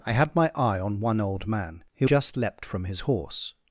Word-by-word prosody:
I 115 - 0
had 150 +5 +3
my 165 -1 +5
eye 120 -8 +2
on 100 +2 -3
one 110 0 +1
old 100 -1 -3
man, 90 -7 -4
who 130 - +3
just 140 0 +4
leapt 115 -5 -3
from 95 -4 -6
his 90 0 -3
horse. - - -2
110 Hz, 225 wpm, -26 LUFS, 95-130 Hz, -, my